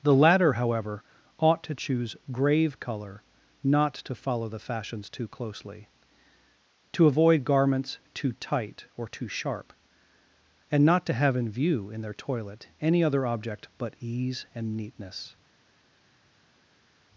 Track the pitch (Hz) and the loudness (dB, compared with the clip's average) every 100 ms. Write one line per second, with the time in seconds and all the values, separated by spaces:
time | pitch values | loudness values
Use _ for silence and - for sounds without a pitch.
0 | 147 135 156 185 175 117 123 117 107 104 | 6 6 8 6 4 2 0 -2 -4 -10
1 | _ _ _ _ 160 165 - 147 - 127 | _ _ _ _ 2 2 -4 -8 -4 -2
2 | 120 - - 123 143 156 160 - - 107 | -4 -8 -10 -2 2 2 0 -2 -8 -8
3 | 104 98 _ _ _ _ 135 147 147 - | -8 -14 _ _ _ _ 2 2 2 -4
4 | - 120 - 120 113 107 - 113 101 110 | -10 -6 -4 -4 -4 -8 -6 -6 -6 -10
5 | 98 - 113 - 113 107 104 95 104 _ | -10 -10 -10 -8 -10 -10 -14 -16 -20 _
6 | _ _ _ _ _ _ _ _ _ - | _ _ _ _ _ _ _ _ _ 4
7 | 160 135 165 160 131 139 139 135 135 - | 4 6 4 4 4 4 4 2 -4 -12
8 | _ - 131 - - 139 110 - - - | _ -6 -6 -6 -4 -4 -4 -12 -18 -12
9 | 113 - 113 - 147 107 - - _ _ | -10 -10 -10 -6 -6 -6 -10 -20 _ _
10 | _ _ _ _ _ _ _ 147 147 175 | _ _ _ _ _ _ _ 4 6 4
11 | - 123 143 127 117 107 160 131 98 110 | 0 0 2 2 -2 -2 0 0 -4 -8
12 | 110 - - 123 104 107 - _ 156 175 | -8 -8 -6 -6 -6 -14 -20 _ 2 4
13 | 160 135 127 117 110 107 - _ 117 - | 2 2 0 -2 -4 -10 -14 _ -8 -8
14 | 120 120 127 127 - 120 113 110 104 - | -6 -4 -4 -6 -10 -6 -4 -4 -8 -12
15 | 95 - - - _ _ _ _ _ _ | -14 -12 -16 -20 _ _ _ _ _ _
16 | _ _ _ _ _ _ _ _ _ _ | _ _ _ _ _ _ _ _ _ _
17 | _ | _